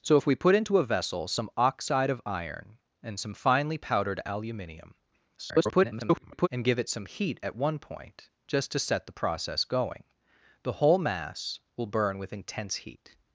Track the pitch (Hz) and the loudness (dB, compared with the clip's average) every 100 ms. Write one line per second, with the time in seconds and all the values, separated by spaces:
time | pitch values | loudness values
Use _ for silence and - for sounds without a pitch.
0 | - 147 147 131 180 202 214 196 120 101 | 4 4 4 2 4 2 2 0 2 -2
1 | - - - - 110 - 127 - - 135 | -2 -6 -4 -6 -6 0 0 0 -4 -2
2 | 135 123 - 92 82 50 98 110 _ _ | -2 -4 -6 -8 -8 -12 -16 -20 _ _
3 | 120 101 110 101 135 131 151 156 - 113 | -12 -10 -10 -2 2 2 0 -8 -2 -2
4 | 101 95 - 104 110 113 85 80 - _ | 0 -4 -6 -8 -8 -10 -12 -16 -20 _
5 | _ _ _ _ - 160 - 185 190 110 | _ _ _ _ -2 0 2 2 0 -2
6 | 135 165 - - - 123 120 120 117 113 | -2 -2 -2 -4 -2 2 8 8 8 -2
7 | 98 - 196 110 98 107 143 156 - - | -4 -2 -2 0 -6 0 0 0 -8 -12
8 | - - - _ - 139 - 139 - 101 | -12 -18 -20 _ -2 0 0 -4 0 -2
9 | - - 95 82 - 78 - 127 117 98 | -2 -4 -2 -2 -4 -4 -2 -2 -2 -6
10 | - _ _ _ _ _ 127 - 147 185 | -16 _ _ _ _ _ -8 2 4 4
11 | 147 92 78 87 - - _ - 113 110 | 2 -4 -8 -10 -12 -12 _ -8 -4 0
12 | 101 98 98 104 - - 101 - - - | 0 -2 -8 -10 -10 -10 -8 -8 -10 -18
13 | - _ _ | -20 _ _